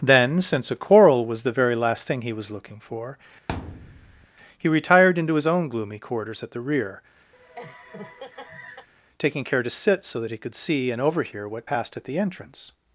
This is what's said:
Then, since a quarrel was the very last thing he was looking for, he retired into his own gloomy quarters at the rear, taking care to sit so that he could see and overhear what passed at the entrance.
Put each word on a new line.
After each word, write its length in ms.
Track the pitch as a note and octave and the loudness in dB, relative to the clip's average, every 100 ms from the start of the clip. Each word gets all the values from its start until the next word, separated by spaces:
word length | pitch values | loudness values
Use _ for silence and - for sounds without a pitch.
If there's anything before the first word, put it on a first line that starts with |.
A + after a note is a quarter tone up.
Then, 380 | B2+ C3+ B2 E3+ | 8 6 6 2
since 300 | F3+ C#3 - | 0 -2 -2
a 40 | |
quarrel 520 | B2 - G#3 F#3+ B2+ A#2 | -8 6 8 10 6 0
was 160 | A2+ | -2
the 80 | B2 | -2
very 240 | A2+ B2 | 2 2
last 320 | A#2 A#2 A2+ - | 2 0 -2 -4
thing 160 | C3 | -6
he 100 | A#2 | -6
was 160 | A2 G#2 | -8 -8
looking 300 | G#2 - G#2+ | -12 -14 -20
for, 400 | - A2+ A#2+ C#3 - - - - - - - - - - _ _ - _ | -14 -12 -12 -16 -20 -16 -10 -10 -10 -18 -20 -20 -20 -20 _ _ -20 _
he 100 | E3 | 0
retired 500 | D#3 - F#3 F#3 F3 | 0 6 6 6 4
into 180 | D#3+ D#3 | 0 0
his 120 | D3+ | 2
own 220 | F3+ D#3 | 0 -2
gloomy 280 | A#2 G#2 G#2+ | -6 -6 -10
quarters 460 | - A#2 G#2 G#2+ | -8 -6 -6 -10
at 80 | A2+ | -10
the 80 | A#2+ | -10
rear, 420 | B2+ D3 G2 F#2+ _ _ _ _ _ A#3+ - - - F#3+ G#3 - C4 - G#4+ D#4+ E4 - - _ _ _ | -4 -2 -4 -10 _ _ _ _ _ -20 -18 -20 -20 -18 -18 -18 -20 -18 -20 -20 -20 -20 -20 _ _ _
taking 260 | D3 C#3+ | -4 -4
care 200 | B2 C3 | -2 -2
to 80 | A#2+ | -2
sit 340 | - - F#3 | -2 0 0
so 160 | - B2 | -2 -6
that 100 | A2+ | -8
he 60 | A2+ | -8
could 180 | - | -10
see 360 | - - D3 B2+ | -8 -4 -2 -2
and 100 | A#2 | 0
overhear 480 | C#3+ E3 - G#2 G#2 | -2 -2 -6 -8 -10
what 180 | A2 | -12
passed 320 | - B2+ A2 - | -6 -6 -4 -10
at 80 | |
the 140 | A#2+ D3 | -8 -4
entrance. 540 | G3+ - - - - _ _ | -4 -6 -18 -18 -20 _ _